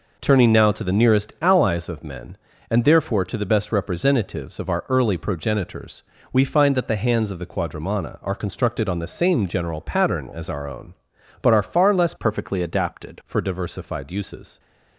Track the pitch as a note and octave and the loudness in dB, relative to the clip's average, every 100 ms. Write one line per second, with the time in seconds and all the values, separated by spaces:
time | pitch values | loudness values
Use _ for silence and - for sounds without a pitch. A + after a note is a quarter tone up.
0 | _ _ - C3+ A#2+ A2 G#2+ G#2 F2+ G2+ | _ _ 4 6 6 6 4 2 0 4
1 | A#2 G#2+ - - E3+ F#3+ A2 E2+ - D#2 | 4 4 0 -2 2 4 4 0 -4 -8
2 | D2 C2 A#1+ F#2 _ _ _ A#2 B2 D#3+ | -8 -10 -12 -18 _ _ _ 2 4 2
3 | - G#2+ F2+ G#2+ G2 G#2+ - G#2 - F2 | 2 -2 0 -4 0 0 2 -2 -2 -2
4 | C#3 C3+ - D#2+ C2+ - F2 F2 - C3 | 0 0 -2 -8 -8 -8 -4 -4 0 0
5 | A#2 F2+ - F2 A2+ G#2+ F2+ - C#2 - | 2 0 -2 -4 -2 -2 -4 -10 -12 -18
6 | _ _ _ C3 C3 D3+ C#3+ C3 A#2+ G#2 | _ _ _ 0 2 4 4 2 -2 -2
7 | A#2+ A#2 G#2+ F2+ E2+ - E2 D2+ E2+ G#2 | 0 0 0 -4 -6 -4 -4 -4 -4 -4
8 | D2+ - F2+ G2 G2+ - A#2+ - G2 F2 | -4 -8 -6 -4 -4 -2 -2 0 -2 -2
9 | E2 - F3+ D3+ F#2+ G2 E2+ D#2 - F#3+ | -4 -2 0 0 0 -2 -2 -6 -4 -2
10 | E3+ E2 B1+ D#2+ E2 D2 C#2+ B1 G#1 - | 0 -2 -6 -8 -6 -6 -6 -8 -14 -20
11 | _ _ _ _ B2 A2 - F3 G3 F#3+ | _ _ _ _ 4 4 2 2 2 4
12 | E3+ - A2 G#2 - F#2+ E2+ G2 F2 - | 0 0 -2 -2 -4 -4 0 0 -2 -4
13 | - E2+ _ A2+ F#2 F2+ F2+ - - D#2 | -16 -16 _ -4 -2 -4 -6 -8 -8 -8
14 | C#2 F#2+ G2 A#1+ - - _ _ _ | -4 -6 -6 -12 -16 -20 _ _ _